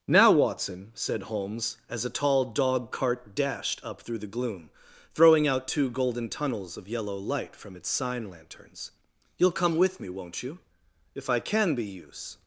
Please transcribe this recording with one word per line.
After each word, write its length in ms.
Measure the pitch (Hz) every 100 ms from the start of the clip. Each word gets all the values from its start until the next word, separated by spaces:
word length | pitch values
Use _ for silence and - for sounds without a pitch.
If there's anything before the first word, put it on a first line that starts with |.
| -
"Now, 240 | 170 226
Watson," 600 | 160 123 98 - 92 107
said 280 | - - 113
Holmes, 540 | - 107 98 110 - - -
as 160 | 117
a 40 | 117
tall 360 | - 143 135
dog 460 | 123 110 131 127 117
cart 440 | - 127 123 107
dashed 440 | 101 139 107 - -
up 180 | 120 104
through 200 | - 113
the 80 | 101
gloom, 420 | 110 123 92 78 _ - - -
throwing 320 | - 165 160 147
out 220 | 131 -
two 220 | 151 135
golden 400 | 120 127 117 117
tunnels 480 | - 143 113 92 -
of 100 | 95
yellow 300 | 117 101 98
light 380 | 101 135 92 -
from 200 | 104
its 160 | 90 -
sign 400 | - 127 123 107
lanterns. 600 | 85 - - - - - _ _ _ _ _
"You'll 140 | 175
come 240 | 175 175 160
with 240 | 185 -
me, 100 | 98
won't 340 | 92 90 -
you?" 160 | 123 175 _ _ _ _ _ 135
"If 140 | 131
I 100 | 120
can 340 | - 214 196
be 120 | 127 104
use." 500 | 95 73 - - -